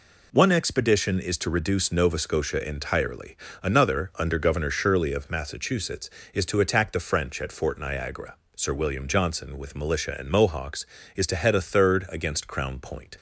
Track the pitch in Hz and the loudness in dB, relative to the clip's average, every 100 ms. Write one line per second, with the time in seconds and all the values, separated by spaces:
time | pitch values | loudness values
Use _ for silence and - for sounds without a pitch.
0 | _ _ _ 123 190 170 - - 117 104 | _ _ _ 6 6 6 2 0 4 4
1 | - 92 80 85 - 85 80 98 - 85 | 4 0 -2 -4 0 0 2 0 0 2
2 | 87 78 - 80 73 73 76 71 - 85 | 2 2 0 -2 0 -4 -4 -8 -2 0
3 | 64 55 - - - - 95 123 120 69 | -2 -6 -14 -16 -18 -4 2 4 4 2
4 | 92 - 82 80 82 80 73 - 101 95 | -4 -4 0 2 2 2 -2 0 2 2
5 | 76 71 - 82 73 - - 123 - 65 | 2 -4 -6 -8 -6 -8 -4 -4 -4 -8
6 | - - - 104 92 101 95 113 107 87 | -12 -16 -8 -4 0 2 2 2 0 -4
7 | - 87 67 - 71 - 78 - 71 69 | 0 -2 -2 -6 -8 -2 -2 -2 -6 -4
8 | 62 - - - _ - - 71 76 67 | -6 -10 -14 -18 _ -6 -4 -2 -2 -2
9 | 67 98 87 - 65 69 71 69 73 80 | 0 0 0 -2 -10 -10 -10 -6 -2 0
10 | - - 67 92 107 73 69 - - - | -2 -8 0 4 4 2 -8 -10 -12 -18
11 | - - 92 87 113 101 - 104 95 95 | -12 -4 -2 2 2 2 2 4 6 4
12 | 95 85 80 76 - - 65 64 - - | -2 -6 -4 -6 -6 -6 -6 -8 -10 -14
13 | - - | -14 -20